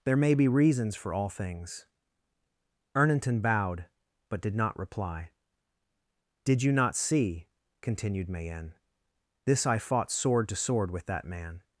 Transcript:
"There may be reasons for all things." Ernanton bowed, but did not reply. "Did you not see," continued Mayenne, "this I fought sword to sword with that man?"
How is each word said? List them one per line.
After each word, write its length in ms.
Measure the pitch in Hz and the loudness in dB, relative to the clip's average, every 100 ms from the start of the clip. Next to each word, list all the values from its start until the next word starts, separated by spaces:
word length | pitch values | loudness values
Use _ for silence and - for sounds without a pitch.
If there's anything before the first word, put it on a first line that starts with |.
"There 140 | - 131 | 2 4
may 160 | 147 | 6
be 140 | 143 135 | 6 6
reasons 480 | 131 156 127 110 | 6 6 4 -2
for 180 | 101 98 | -4 -4
all 160 | 90 101 | -2 -4
things." 580 | - 92 87 87 - _ _ _ _ _ _ _ _ _ _ _ | -4 -8 -8 -10 -14 _ _ _ _ _ _ _ _ _ _ _
Ernanton 460 | 135 151 147 135 117 | 2 4 4 0 0
bowed, 440 | 113 110 95 87 87 _ _ _ _ | 2 2 0 -4 -10 _ _ _ _
but 120 | 95 | -4
did 140 | 107 | -4
not 220 | 107 110 - | -2 -2 -4
reply. 540 | 92 - 92 82 82 _ _ _ _ _ _ _ _ _ _ _ | -8 -6 -6 -6 -12 _ _ _ _ _ _ _ _ _ _ _
"Did 200 | - 131 | 0 2
you 80 | 135 | 2
not 240 | 139 123 | 2 2
see," 520 | - - 156 107 82 - _ _ _ | 0 0 0 0 -4 -14 _ _ _
continued 480 | - 107 107 95 87 | -6 -4 -2 -4 -4
Mayenne, 460 | 87 82 82 82 - _ _ _ _ _ _ | -6 -8 -10 -12 -16 _ _ _ _ _ _
"this 200 | - 135 | 0 2
I 120 | 139 113 | 2 0
fought 340 | - 123 101 | 0 -2 0
sword 380 | - 135 120 110 | -2 2 2 0
to 60 | |
sword 360 | 98 - 120 95 | -4 -2 0 -2
with 140 | 90 | -4
that 200 | - 92 | -6 -8
man?" 360 | - 87 82 85 _ _ | -6 -12 -12 -14 _ _